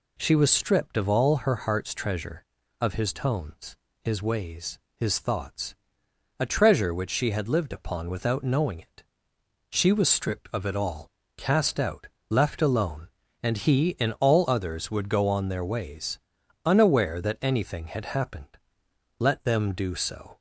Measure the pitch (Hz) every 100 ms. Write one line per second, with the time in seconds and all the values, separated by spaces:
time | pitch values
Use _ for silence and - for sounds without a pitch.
0 | _ _ - 156 147 - - 190 - 113
1 | 98 107 135 147 - 120 - 107 - -
2 | 107 90 82 80 _ _ _ _ 117 110
3 | 107 - 139 107 76 - - - _ _
4 | 113 104 107 113 87 82 - - _ _
5 | 110 - - 101 71 - - - _ _
6 | _ _ _ _ 127 - 220 151 92 85
7 | 92 - 120 104 104 156 147 - - 87
8 | 85 90 120 131 131 135 143 85 - -
9 | _ _ _ _ _ _ _ - 185 208
10 | 180 - - - - 107 98 98 98 78
11 | - _ _ - - 151 147 - 117 -
12 | - _ _ 113 147 - 151 120 92 76
13 | 82 _ _ _ 117 107 - 135 170 -
14 | 113 107 139 165 170 123 90 80 - 107
15 | 101 104 101 101 95 92 90 117 76 78
16 | - - _ _ _ _ 160 196 208 131
17 | 90 85 95 110 135 131 98 87 85 110
18 | - 135 131 78 71 - _ _ _ _
19 | _ _ 123 143 - 113 104 90 95 87
20 | - 71 - -